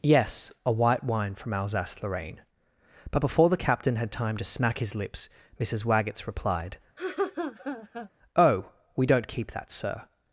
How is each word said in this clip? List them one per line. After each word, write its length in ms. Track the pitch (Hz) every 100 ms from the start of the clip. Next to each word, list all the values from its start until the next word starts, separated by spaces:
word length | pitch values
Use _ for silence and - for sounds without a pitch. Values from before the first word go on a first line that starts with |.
Yes, 480 | 147 147 113 - - -
a 60 | 127
white 320 | 113 117 127
wine 320 | 131 113 101
from 180 | 98 120
Alsace 480 | 101 98 104 90 -
Lorraine." 400 | 104 85 80 - _ _ _ _ _ - -
But 80 | 139
before 300 | 135 - 170
the 80 | 180
captain 400 | - 123 135 117
had 140 | 113
time 240 | - 110 107
to 60 |
smack 360 | 98 - 120 -
his 160 | 110
lips 340 | 107 98 - - - _ -
Missus 240 | 117 110
Waggetts 420 | 113 110 107 -
replied: 520 | - - 107 87 85 - _ - 359 311 381 - 311 214 - 240 214 233 220 _ _
"Oh, 380 | - 170 95 - _ _ -
we 80 |
don't 220 | 131 127 110
keep 240 | - 110
that, 200 | - -
sir." 340 | - 101 95 - _ _